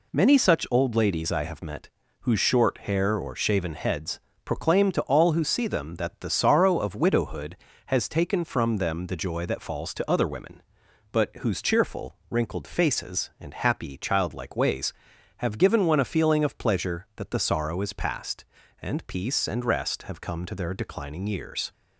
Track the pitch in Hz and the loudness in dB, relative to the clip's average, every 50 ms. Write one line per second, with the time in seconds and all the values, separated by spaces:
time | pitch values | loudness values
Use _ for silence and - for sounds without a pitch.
0 | _ _ - 135 175 247 294 262 - - 170 - - - 123 127 135 127 107 113 | _ _ 2 4 6 8 6 6 6 4 4 4 2 2 2 2 2 4 2 4
1 | 110 104 87 80 80 - 90 78 73 76 80 - - 78 73 71 - - _ _ | 4 4 2 0 -2 -2 -2 -2 -2 -4 -6 -8 -8 -8 -8 -8 -10 -16 _ _
2 | _ _ _ _ - 123 117 - - - - 123 117 98 - - - - 101 98 | _ _ _ _ 0 2 2 2 2 2 4 4 4 4 2 -4 -4 -2 0 0
3 | 98 101 107 98 69 67 64 - - - 104 98 87 87 76 - - 120 87 76 | 2 2 0 -2 -4 -6 -6 -4 0 2 2 2 0 -2 -6 -4 -2 -2 -2 -2
4 | 78 - - - _ _ _ _ _ - 120 - - 160 170 196 202 196 180 - | -4 -8 -10 -10 _ _ _ _ _ -4 -4 0 2 2 4 4 4 2 0 -2
5 | - - 135 156 165 175 151 165 156 - - - 240 190 107 78 71 78 87 87 | -2 2 4 4 4 4 2 2 0 0 0 -2 -2 -2 -2 -4 -4 -6 -6 -4
6 | 85 85 _ _ - 85 - - - 117 139 160 185 190 180 127 - 98 90 107 | -4 -6 _ _ -6 -4 -2 2 4 4 4 6 4 4 4 2 0 -2 0 0
7 | 147 190 165 104 76 - - 76 73 76 - _ - _ - _ _ - 131 127 | 2 2 4 2 0 0 -4 -6 -8 -8 -10 _ -20 _ -20 _ _ 0 0 0
8 | - - - 160 175 - - 180 170 - - 127 117 117 113 98 95 82 80 82 | 0 0 0 0 0 2 0 -2 -2 -2 0 0 2 2 2 0 0 0 -2 -2
9 | 90 87 92 80 - 90 82 85 87 87 110 - - - 80 73 82 - - - | -4 -4 -4 -4 -2 -2 -2 -2 -2 -2 -4 -4 -4 -6 -6 -6 -6 -8 -6 -6
10 | - - 170 175 107 78 69 64 - 50 - - _ _ _ _ _ _ _ _ | -2 0 0 0 0 -2 -2 -8 -10 -12 -16 -18 _ _ _ _ _ _ _ _
11 | _ _ - 113 107 - _ - - 120 95 - - - 220 233 - - - - | _ _ 0 0 0 0 _ -4 -2 -2 -2 0 -2 0 2 2 2 0 -4 -8
12 | 55 64 - _ _ _ - 120 117 - - 87 69 - - - 175 151 - - | -10 -10 -12 _ _ _ -2 -2 0 0 -4 -6 -6 -4 0 2 2 2 2 -2
13 | - - 90 - - - _ _ - 76 - - - 120 120 _ 87 73 69 - | -4 -4 -6 -6 -6 -6 _ _ -14 -14 -10 0 0 0 0 _ -4 -10 -8 -10
14 | - - 98 98 92 80 65 67 65 - - 110 135 135 78 65 - - - _ | -2 0 2 2 2 0 -2 -8 -10 -6 -2 0 0 0 0 -2 -4 -6 -8 _
15 | _ - - _ _ _ _ _ - 117 107 110 180 190 214 220 190 165 156 147 | _ -20 -20 _ _ _ _ _ -4 -4 2 2 4 4 4 4 4 4 4 2
16 | 127 - - 160 160 156 156 151 151 139 - _ - 120 98 90 - 92 85 85 | 2 2 2 2 4 4 4 2 2 0 -2 _ 0 0 0 2 0 -4 -4 -6
17 | - _ _ - 101 _ - 107 - - 95 78 76 78 85 90 101 98 - - | -8 _ _ -10 -8 _ -2 -2 0 0 0 0 0 -2 -2 -2 -4 -4 -4 -4
18 | - - 117 - - - - - - _ _ _ _ _ _ _ - 82 117 160 | -4 -4 -4 -4 -8 -10 -10 -12 -12 _ _ _ _ _ _ _ -6 -6 -6 -6
19 | - - - 90 92 120 - - - - 90 120 120 123 87 67 69 - - - | -6 -6 -6 -4 -4 -2 -2 -2 -2 -2 -4 -2 0 0 0 0 0 -6 -8 -8
20 | - - 90 - - - 85 82 87 - 101 92 90 85 92 98 110 - - - | -8 -10 -10 -8 -6 -6 -4 -4 -4 -6 -6 -6 -4 -6 -4 -6 -6 -8 -6 -8
21 | 143 143 73 - 98 104 104 80 - - - - - - _ _ _ _ _ | -8 -8 -6 -6 -4 -4 -4 -4 -6 -8 -8 -8 -8 -8 _ _ _ _ _